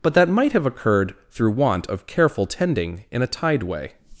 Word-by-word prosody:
But 160 - +1
that 180 0 +7
might 255 +10 +3
have 210 -10 +2
occurred 105 -6 +1
through 110 -2 0
want 110 -6 +1
of 95 0 -7
careful 155 - +2
tending 100 - -3
in 120 - -2
a 125 - +1
tideway. 145 - -3
125 Hz, 185 wpm, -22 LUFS, -, -, that